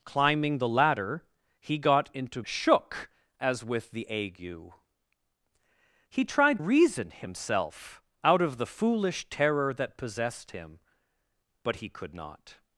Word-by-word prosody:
Climbing 145 Hz, +1 st, +2 dB
the 125 Hz, -2 st, -1 dB
ladder, 155 Hz, +5 st, +2 dB, 0.3 s
he 150 Hz, -, -3 dB
got 145 Hz, -1 st, +4 dB
into 130 Hz, -2 st, -8 dB
shook -, -, +1 dB, 0.3 s
as 130 Hz, -3 st, -1 dB
with 115 Hz, 0 st, -5 dB
the 115 Hz, 0 st, -8 dB
ague. 90 Hz, -5 st, -8 dB, 1.4 s
He 265 Hz, -, 0 dB
tried 285 Hz, -1 st, +4 dB
reason 280 Hz, -, +3 dB
himself -, -, -6 dB, 0.2 s
out 175 Hz, +3 st, +6 dB
of 145 Hz, -8 st, -1 dB
the 120 Hz, -, -3 dB
foolish 215 Hz, -5 st, -1 dB
terror 145 Hz, -2 st, +1 dB
that 135 Hz, -2 st, -6 dB
possessed 120 Hz, -1 st, -6 dB
him, 80 Hz, -2 st, -15 dB, 0.8 s
but -, -, -2 dB
he -, -, -10 dB
could -, -, -14 dB
not. -, -, -15 dB
140 Hz, 125 wpm, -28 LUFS, 115-155 Hz, 1.4 s, out